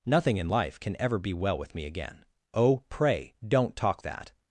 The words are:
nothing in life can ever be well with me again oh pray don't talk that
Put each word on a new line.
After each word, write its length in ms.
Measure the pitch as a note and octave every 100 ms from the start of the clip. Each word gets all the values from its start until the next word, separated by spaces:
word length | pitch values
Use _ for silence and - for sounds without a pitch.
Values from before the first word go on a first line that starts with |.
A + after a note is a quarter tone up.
nothing 320 | B2 D#3 D3+ G2+
in 120 | E2+
life 320 | A2+ D#2+ -
can 160 | G#2 F#2+
ever 180 | B2 A2
be 160 | G2
well 240 | F2 G2 D#2
with 160 | C#2+
me 120 | E2+ D2+
again 380 | E2 C#2+ - _ _ _
oh 300 | A2 B2 C3 _
pray 440 | - D3+ F2 - _ A2
don't 300 | C3 B2 -
talk 260 | G#2 F2
that 300 | - - - _ _